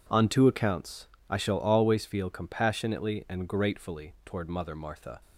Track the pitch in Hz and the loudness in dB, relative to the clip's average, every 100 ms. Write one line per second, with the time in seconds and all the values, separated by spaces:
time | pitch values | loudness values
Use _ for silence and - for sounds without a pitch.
0 | - 110 110 131 131 - 107 85 - - | 2 2 4 6 6 6 0 -2 -8 -16
1 | - _ _ 101 - 98 104 110 110 110 | -20 _ _ -4 0 0 4 4 4 2
2 | - 101 92 - 90 - 110 107 113 110 | 0 -4 -4 -8 -10 0 0 0 -4 -2
3 | 107 104 - 92 90 98 101 - - 80 | -4 -6 -6 -8 -4 0 0 -2 -10 -10
4 | 76 - - 92 82 87 82 78 76 73 | -12 -18 -10 -10 -6 -6 -6 -8 -10 -12
5 | - 58 _ | -14 -16 _